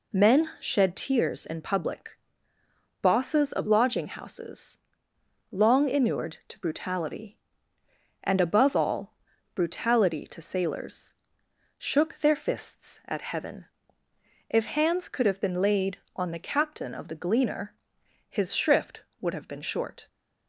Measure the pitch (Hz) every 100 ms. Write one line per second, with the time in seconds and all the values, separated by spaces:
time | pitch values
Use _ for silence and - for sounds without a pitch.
0 | _ 185 208 277 320 - - - 190 -
1 | - 269 156 - - 165 - 196 - -
2 | - - _ _ _ _ _ _ _ _
3 | 190 214 254 302 294 - 165 214 247 180
4 | 175 - - - - - - - _ _
5 | _ _ _ _ _ 190 214 262 294 285
6 | 240 147 160 - _ - 165 160 - 185
7 | 160 - - _ _ _ _ _ _ _
8 | _ _ - 190 170 208 277 165 147 110
9 | 196 _ _ _ _ - 170 - 233 240
10 | 190 160 - - - 185 175 - - -
11 | - _ _ _ _ _ _ _ - 277
12 | 320 - 294 294 - 117 - - - -
13 | - - - 160 - - 175 _ _ _
14 | _ _ _ _ _ 226 220 302 320 359
15 | - - 226 190 190 180 202 202 190 185
16 | _ - 180 165 - 277 311 - 127 -
17 | 165 160 175 233 226 - 202 _ _ _
18 | _ _ _ - 185 - - 214 - -
19 | _ _ 175 165 - 147 151 185 - -
20 | - _ _ _